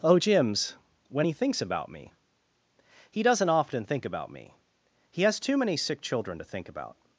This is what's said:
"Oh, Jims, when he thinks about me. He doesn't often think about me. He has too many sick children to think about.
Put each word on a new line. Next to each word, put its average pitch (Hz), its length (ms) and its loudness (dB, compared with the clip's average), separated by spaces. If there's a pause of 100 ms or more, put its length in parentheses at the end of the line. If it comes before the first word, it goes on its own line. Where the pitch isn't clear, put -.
"Oh, 170 140 8
Jims, 160 600 2 (320)
when 151 180 0
he 165 80 0
thinks 254 260 -2
about 87 300 -4
me. 73 240 -18 (960)
He 214 140 -4
doesn't 208 260 4
often 147 340 0
think 127 220 -4
about 87 240 -8
me. 65 240 -20 (560)
He 170 140 -2
has 208 160 2
too 277 180 0
many 226 180 0
sick - 260 -4
children 95 380 -4
to 80 60 -12
think 92 240 -10
about. 67 300 -12 (220)